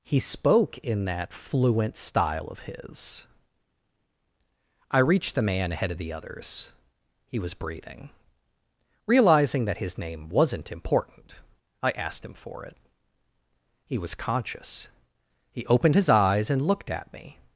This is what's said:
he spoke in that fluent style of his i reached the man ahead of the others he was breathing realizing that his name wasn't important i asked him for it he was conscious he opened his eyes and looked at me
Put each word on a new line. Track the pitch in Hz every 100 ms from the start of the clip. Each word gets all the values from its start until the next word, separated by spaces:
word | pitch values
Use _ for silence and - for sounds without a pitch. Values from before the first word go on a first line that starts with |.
he | _ 139
spoke | - - 139 - - -
in | - 104
that | 95 87 87
fluent | - - 135 127 113 110
style | - - - 80 78 82
of | -
his | - - - - - - - _ _ _ _ _ _ _ _ _ _ _ _ _ _ _ _
i | 135
reached | 131 190 -
the | -
man | 104 92 92
ahead | 80 92
of | 85
the | 80
others | 80 - - - - - _ _ _ _ _ _
he | 120
was | 87
breathing | - 80 82 - 65 143 _ _ _ _ _ _ _ _ _ -
realizing | 254 202 151 143 135
that | 107 90
his | 92 -
name | 82 82 78
wasn't | 101 156 85 -
important | 82 - 135 - _ - - - _ _ _
i | 131
asked | - 82 -
him | -
for | - - -
it | - - _ _ _ _ _ _ _ _ _ _
he | _ 117
was | 87
conscious | - - 123 - - - - - _ _ _ _ _ _
he | -
opened | - 123 160
his | 156 185
eyes | 110 95 104 113
and | 135
looked | 151 196 -
at | 80 -
me | - - - _